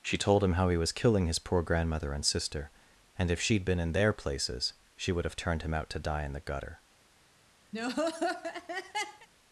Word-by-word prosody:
She - - 0
told 100 0 +5
him 95 -2 +4
how 90 +1 +3
he 90 - +3
was 80 0 +2
killing 105 -8 +4
his 80 +1 +1
poor 90 +1 +1
grandmother 80 -3 0
and 70 +1 -4
sister, - - +1 0.5
and 90 -1 +1
if 85 -1 +1
she'd 105 -6 +3
been 90 -2 +2
in 85 -1 -1
their 105 +5 +5
places, 70 -5 -1 0.2
she - - -1
would 85 -2 -1
have 80 - -4
turned 85 -2 -2
him 80 - -4
out 80 -1 -3
to - - -5
die 75 -1 -3
in 70 -1 -7
the 70 - -7
gutter. 70 0 -8
85 Hz, 190 wpm, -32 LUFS, 75-90 Hz, 0.5 s, told